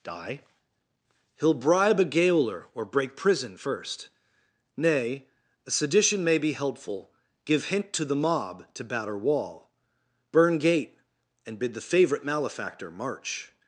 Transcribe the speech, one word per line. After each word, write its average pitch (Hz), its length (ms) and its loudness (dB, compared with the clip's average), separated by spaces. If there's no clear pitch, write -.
Die? 87 360 -10
He'll 156 140 4
bribe 180 460 4
a 190 60 4
gaoler 151 680 2
or 113 120 -6
break 135 300 -2
prison 131 420 0
first! - 540 -8
Nay, 139 480 0
a 127 40 -10
sedition 190 520 2
may 165 160 4
be 151 140 0
helpful, 123 580 -6
give 151 200 0
Hint 202 280 -2
to 160 120 -4
the 139 100 -2
mob 127 500 -2
to 127 100 -12
batter 107 320 -6
wall, 107 520 -2
burn 165 280 6
gate, 160 360 0
And 113 120 -12
bid 120 140 -4
the 107 80 -10
favourite 156 420 4
malefactor 123 680 -6
march. - 600 -10